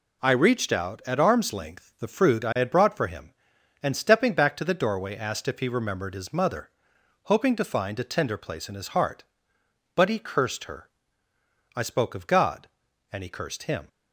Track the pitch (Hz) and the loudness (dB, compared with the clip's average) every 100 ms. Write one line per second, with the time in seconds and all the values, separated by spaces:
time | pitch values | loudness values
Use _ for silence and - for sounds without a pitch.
0 | _ _ 131 127 151 - - 101 90 110 | _ _ 2 6 4 4 0 -2 -2 -8
1 | - 127 175 240 - 101 78 90 _ _ | -4 2 4 4 0 -6 -10 -16 _ _
2 | 117 - 185 113 113 117 123 175 202 - | -12 2 4 4 0 0 2 4 4 2
3 | 104 78 73 _ _ _ _ _ 143 131 | -4 -4 -16 _ _ _ _ _ -4 -2
4 | - 220 254 165 143 - 165 175 117 98 | 4 6 6 2 2 0 -4 0 0 -2
5 | 95 104 107 110 - - 127 123 110 95 | -4 -6 -6 -4 -6 -4 -4 -2 -4 -4
6 | 95 98 92 160 185 76 - _ _ _ | -6 -8 -6 -2 -2 -4 -12 _ _ _
7 | _ _ - 214 262 233 208 117 98 107 | _ _ 0 2 2 0 0 -2 -2 -6
8 | 117 - 139 107 - 80 - 98 92 - | -2 -2 -2 -4 -6 -10 -10 -10 -4 -2
9 | 156 - _ _ _ _ _ _ _ - | -2 -4 _ _ _ _ _ _ _ 2
10 | 185 220 - - 127 - - 69 _ _ | 2 2 -2 0 0 -4 -10 -16 _ _
11 | _ _ _ _ _ _ _ - 113 - | _ _ _ _ _ _ _ -8 -4 -2
12 | 113 98 - 185 113 73 _ _ _ _ | -2 -6 2 2 4 -2 _ _ _ _
13 | _ 101 92 - 78 - - 127 69 _ | _ -12 -10 -10 -10 -8 -6 -6 -8 _
14 | _ | _